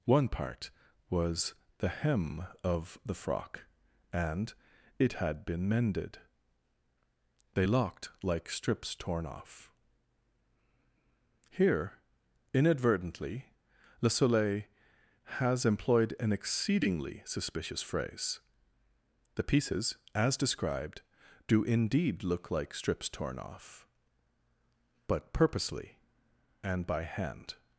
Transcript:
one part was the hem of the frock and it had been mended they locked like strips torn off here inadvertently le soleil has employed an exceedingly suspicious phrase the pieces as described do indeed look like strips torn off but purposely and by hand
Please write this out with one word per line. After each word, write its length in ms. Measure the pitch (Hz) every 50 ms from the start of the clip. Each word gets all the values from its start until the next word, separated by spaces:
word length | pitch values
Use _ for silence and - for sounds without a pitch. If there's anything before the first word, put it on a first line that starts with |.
| _
one 240 | - 127 147 139 113
part 420 | - - 71 62 60 - - - - _ _ _ _ _ _ _
was 440 | 92 87 85 85 82 85 - - - _ _ _ _
the 120 | _ - 95
hem 580 | - - - 151 143 107 82 71 69 78 90 - - - -
of 360 | 90 87 85 82 - - - _
the 100 | - 90
frock 500 | - - - 64 50 - - - - - _ _ _ _ _ _ _ _ _
and 420 | - 87 85 80 78 90 110 113 - _ _ _ _ _ _ _ _
it 160 | _ 135 120 -
had 320 | - 95 80 78 76 -
been 220 | - 85 85 90
mended 520 | 101 107 117 120 110 87 82 82 - - - - _ _ _ _ _ _ _ _ _ _ _ _ _ _ _ _ _ _ _ _ _ _ _ _ _ _
they 140 | 101 92
locked 460 | 95 113 131 117 87 - - - - - _
like 260 | - 92 85 82 - -
strips 460 | - - - - 107 - - - -
torn 320 | - - - 87 82 82
off 460 | 71 - - - - - - - - _ _ _ _ _ _ _ _ _ _ _ _ _ _ _ _ _ _ _ _ _ _ _ _ _ _ _ _ _ _ _ _ _ _ _ _
here 440 | - - 185 190 120 78 80 - - _ _ _ _ _ _ _ _ _ _ _
inadvertently 1000 | - 131 147 165 165 131 123 120 107 90 90 85 78 - - 69 95 131 - _ _ _ _ _ _ _ - - - -
le 80 | - 113
soleil 540 | - - 143 123 117 110 107 104 101 104 101 _ _ _ _ _ _ _ _ _ _ _ _ - - -
has 240 | 135 123 127 127 123
employed 500 | 117 104 - - - 120 117 113 110 - -
an 120 | 120 107
exceedingly 920 | 104 - - - - - - - 202 202 - 98 90 78 69 - - 104
suspicious 580 | - - - 104 - - _ 80 78 - - -
phrase 600 | - - - 82 62 - - - - - - - _ _ _ _ _ _ _ _ _ _ _ _ _ _ _ _ _ _ _
the 80 | - -
pieces 500 | - 139 147 - - - 87 117 - - _ _ - _
as 200 | 107 110 135 139
described 680 | - 147 - - - - 80 71 67 71 - - - _ _ _ _ - - - _ _
do 160 | - 113 107
indeed 600 | - - 117 117 113 104 117 151 180 139 90 -
look 280 | - 90 87 87 - -
like 240 | 90 78 71 - -
strips 340 | - - - 82 - - -
torn 300 | - - 80 67 65 60
off 480 | 50 - - - - - - - - _ _ _ _ _ _ _ _ _ _ _ _ _ _ _ _ _ _ _ _ _ _ _ _
but 260 | - 95 76 - _
purposely 680 | - - 160 156 - 98 - - - - - - - _ _ _ _ _ _ _ _ _ _ _ _ _
and 220 | - 98 92 90 87
by 200 | - 87 80 82
hand 500 | 82 - - 92 69 53 - - - - _ _ _ _